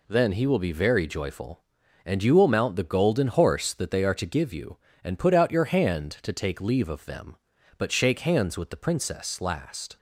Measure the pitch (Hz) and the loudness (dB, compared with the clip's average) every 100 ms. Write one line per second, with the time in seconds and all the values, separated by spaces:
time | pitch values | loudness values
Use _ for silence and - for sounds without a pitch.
0 | _ 110 120 95 139 123 87 78 104 120 | _ 2 2 2 0 2 0 0 2 2
1 | 80 82 71 - - 85 _ _ _ _ | 0 -6 -8 -10 -14 -14 _ _ _ _
2 | - 98 110 175 190 110 120 92 87 92 | -4 0 6 6 6 4 2 -2 -2 2
3 | 104 113 135 160 147 69 - - 90 95 | 2 4 0 4 2 2 -6 -6 -4 0
4 | 98 95 87 143 156 80 - - _ _ | 0 -2 -4 -2 -2 -6 -12 -18 _ _
5 | - 92 180 180 170 165 151 185 131 80 | -10 -2 2 4 4 0 2 2 2 0
6 | 73 - - 90 98 85 98 131 85 76 | -6 -8 -8 -4 -4 -2 -2 0 -2 -6
7 | - 64 - - _ _ _ _ - - | -10 -12 -14 -20 _ _ _ _ -4 0
8 | 127 123 - 170 92 87 85 - - 170 | 2 0 0 2 0 -4 -8 -6 -2 -2
9 | - - - - 92 78 67 - - - | -4 -8 -10 -6 -4 -4 -8 -14 -14 -16